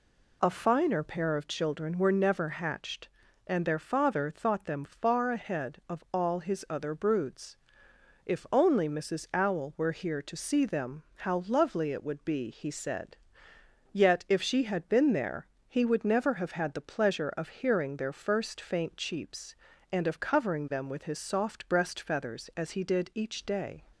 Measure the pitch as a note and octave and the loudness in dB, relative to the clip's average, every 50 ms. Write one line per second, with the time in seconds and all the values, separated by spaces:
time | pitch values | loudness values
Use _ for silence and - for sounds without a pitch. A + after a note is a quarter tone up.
0 | _ _ _ _ _ _ _ _ G#3 F3+ - - - A3+ A#3+ C#4 F4 E4 G#3+ D#3 | _ _ _ _ _ _ _ _ 2 2 2 2 2 4 4 6 4 2 2 0
1 | D#3 - - F3+ E3 D#3+ D#3 D3 D3 - - - E3+ D#3 D3 D#3 D#3 D#3+ E3+ F3+ | -2 -2 -2 -2 0 0 0 0 -2 -6 -4 -2 -2 -2 -2 -2 -4 -4 0 2
2 | F#3+ F#3+ G3 G3 F#3+ G3 G3 - E3+ D#3 D3+ D#3+ F3 D#3 D3 - - - - - | 4 4 4 4 4 2 2 0 -2 -4 -4 -4 -4 -4 -4 -4 -8 -12 -12 -12
3 | - _ _ _ _ _ _ _ _ - F#3 F3+ E3+ E3+ D#3+ D#3 - - - C4+ | -14 _ _ _ _ _ _ _ _ -2 -2 0 2 0 0 -2 -2 -2 0 2
4 | C#4+ C#4+ G#3+ D3+ C#3+ D3+ - - - A3+ G#3 G3 - - D3+ C#3+ C#3+ - - _ | 2 2 2 0 -2 -2 -6 -2 0 0 0 0 -2 -6 -6 -6 -6 -10 -10 _
5 | - A#3 A#3+ B3 A#3+ B3 A#3+ G#3+ - - G3 D#3 C3+ A#2+ D3 - _ - F3 D#3+ | 0 2 2 2 2 0 -2 -4 -4 -4 -4 -4 -4 -4 -8 -12 _ -10 -10 -10
6 | - _ - F#3 F3 E3+ F3 F3+ D#3+ F3+ G3 F#3+ - _ D#3+ C#3+ - D3+ D#3 D#3+ | -8 _ -2 0 2 2 0 -2 -2 -4 -4 -4 -4 _ -6 -6 -4 -6 -6 -2
7 | - G#3 A3 G3+ D3 B2+ - - - - - _ _ _ _ - - - - _ | 2 2 2 2 0 -2 -6 -12 -18 -18 -20 _ _ _ _ -20 -20 -20 -20 _
8 | - - _ _ _ - F#3 - - - - C4 E4 F#4+ D4 G#3+ D#3+ D3+ D3 D3+ | -20 -20 _ _ _ -4 -4 -4 -2 2 4 6 6 6 4 4 2 0 -2 -4
9 | - - E3+ D#3 - _ - F3+ F#3+ G3+ F#3+ D#3+ C3+ D3 - - D#3+ E3 D#3+ - | -4 -6 -8 -8 -6 _ 0 2 2 2 0 -2 -4 -6 -4 -2 -2 -2 -2 -2
10 | - E3+ D#3 C#3+ - - - - - - C#4+ D4 C#4 A3+ - D3 B2+ B2 C3+ D#3 | -4 -4 -4 -4 -6 -8 -12 -10 -4 0 2 2 2 2 0 -2 -2 -4 -8 -12
11 | - _ - - - G3 F3+ F3 F3+ G3 A#3 C#4 E4 C4+ - E3+ D#3+ D3 C3+ - | -16 _ -18 -6 -2 0 0 0 0 0 2 2 2 2 2 -2 -2 0 -2 -4
12 | - D3 D3 C#3+ _ - D#3 C#3 A#2+ A2 - - - D3 - - - D3+ A#2+ F2 | -4 -6 -6 -4 _ -2 -2 -2 -2 -6 -8 -8 -8 -8 -8 -6 -6 -6 -6 -6
13 | - - - _ _ _ _ - - - - - - - _ _ _ _ - G3 | -8 -10 -16 _ _ _ _ -20 -20 -20 -20 -20 -20 -20 _ _ _ _ 4 6
14 | G3+ F#3 F3 F3 - - G3 F3+ - - - C4 C4 G#3 G3+ E3+ - _ G#3 A#3+ | 6 6 6 4 4 2 2 2 2 0 0 0 0 0 -2 -4 0 _ 4 6
15 | D4+ D4 G#3 D3 A#2 G2 - - - _ _ _ _ _ - B3 A#3+ A3+ A#3 A3+ | 6 6 4 2 0 -2 -4 -6 -10 _ _ _ _ _ 0 0 2 4 2 2
16 | - G#3 A3 A#3+ B3 D4 A#3+ F3 F#3 - - F3 E3 D3+ - - - - - - | 4 2 2 4 2 0 0 0 -4 -4 -2 -4 -4 -2 -4 -6 -10 -8 -2 2
17 | G#3+ G3+ F#3 - D#3 C#3 - - D#3+ - - - - C4 A#3 F3+ D3 C3+ C#3+ C#3 | 2 2 4 2 -4 -4 -4 -6 -8 -8 -10 -4 0 2 2 2 2 -2 -4 -4
18 | C3+ C3+ C#3+ - - - G#3 A3 A3 - - - - - F#3 F3 E3 - - - | -4 -4 -4 -4 0 0 0 0 0 -4 -10 -14 -6 -2 -2 -2 -2 -2 -4 -8
19 | - - F3+ D3 G2+ - - - - - - _ - - - _ _ _ - F#3 | -6 -6 -6 -6 -8 -8 -12 -16 -16 -16 -20 _ -20 -20 -20 _ _ _ -2 0
20 | E3 E3 D#3+ - - - - D4+ B3 G#3 E3 D3+ D3 C#3+ C#3 C3+ C3+ C3+ C3+ D3 | 0 0 -2 -2 -2 2 2 2 2 2 -2 -2 -2 -4 -4 -4 -4 -6 -8 -8
21 | - D#3+ D3+ - - - - F#3+ G#3 G#3 - - - _ F3 F3 F3 - - - | -6 -8 -8 -8 -4 -2 -2 -2 -2 -2 -6 -12 -2 _ 2 2 2 2 -4 -12
22 | - - D#3+ C#3 - A#2+ A2+ C3 - - _ - E3 - - G3 F#3 F#3 F#3 F3+ | -4 -2 -2 -2 -2 -6 -10 -10 -12 -10 _ -6 -6 -4 -4 -6 0 0 0 0
23 | F3 - _ A3 A3 G#3+ - - - - G3+ G3 D3+ G#2+ - - - - _ _ | 0 -2 _ -6 -6 -4 -6 -8 -6 -4 -4 -4 -4 -6 -10 -12 -18 -20 _ _